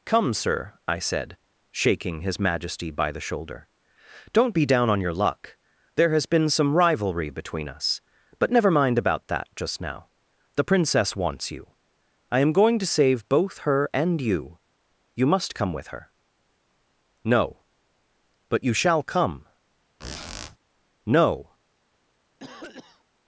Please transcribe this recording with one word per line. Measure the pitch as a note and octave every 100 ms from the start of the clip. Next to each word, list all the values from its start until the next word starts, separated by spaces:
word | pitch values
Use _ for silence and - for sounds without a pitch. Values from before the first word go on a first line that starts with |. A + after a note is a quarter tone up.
"Come, | - A3+ F3
sir," | G#2+ G2 D2 D2+ _ -
I | E2+
said, | - E2+ A#1 - _ _ _
shaking | - B2+ G2 F#2 D#2+
his | F#2 F2+
majesty | F#2+ E2+ E2 - E2+
by | D2+ D2+
the | D2
shoulder, | - D2+ D#2+ B1 - _ _ _ - - -
"don't | G#3+ B3+
be | F3
down | C#3 B2+ A#2+
on | G2+
your | F2+
luck. | E2+ G2 - - - _ _ _
There | - E3
has | D#3
been | - E3+ D#3
some | - C#3+
rivalry | D#3 E3+ C#3 G2+ E2+ D2+
between | C2+ - E2 D2
us, | C#2 - - _ _ _ _
but | G#3
never | A#3+ G3+
mind | D#3 C3+ A#2+
about | F#2 D#2 -
that | D#2+ -
just | - E2 -
now. | E2 - - _ _ _ _
The | -
princess | C#3 F#3+ E3 C3 G2+
wants | G2+ E2+ C#2+ -
you. | D2 - _ _ _ _ _ _
I | B2+
am | D3
going | D#3 A3+ A#3
to |
save | F#3+ - C3+ B2+ -
both | C#3+ F#3+ -
her | - C#3 C#3+
and | B2+ E3+ E3+
you, | A#2+ F2+ C2+ E2+ _ _ _ _ _
you | - B2+
must | F#3 -
come | - G2
with | D2+ -
her." | A#1 - _ _ _ _ _ _ _ _ _ _ _
"No." | A2 A#2+ D2 - _ _ _ _ _ _ _ _ _
"But | A2+
you | B2+
SHALL | A2+ F3+ D#3+
come." | - F3+ C3 C2+ - _ _ _ _ _ D#2 D2+ E2+ - - - _ _ _ _
"No!" | - D3 C#3+ C#2 C#2+ _ _ _ _ _ _ _ _ _ C4 - D#4+ A3+ - _ _ _